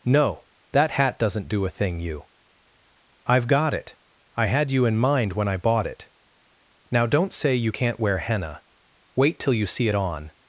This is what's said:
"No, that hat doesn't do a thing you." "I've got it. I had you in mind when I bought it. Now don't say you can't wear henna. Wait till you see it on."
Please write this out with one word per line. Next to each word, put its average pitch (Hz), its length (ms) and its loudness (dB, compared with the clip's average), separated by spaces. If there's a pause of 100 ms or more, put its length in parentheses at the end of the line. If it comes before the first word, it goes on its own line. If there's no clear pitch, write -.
"No, 127 400 2 (280)
that 147 200 2
hat 135 280 0
doesn't 104 280 -2
do 98 180 -2
a 95 40 -4
thing 90 300 -4
you." 80 260 -8 (1000)
"I've 123 220 2
got 143 260 2
it. - 220 -8 (400)
I 117 100 2
had 135 260 0
you 131 140 2
in 110 120 2
mind 120 360 0
when 101 140 -2
I 95 100 -2
bought 113 280 0
it. - 220 -10 (800)
Now 120 160 2
don't 151 280 0
say 135 220 0
you 113 180 0
can't 120 280 -2
wear 101 200 2
henna. 85 440 -4 (520)
Wait 147 240 2
till 135 140 0
you 107 120 2
see 113 240 0
it 101 80 2
on." 80 380 -4 (160)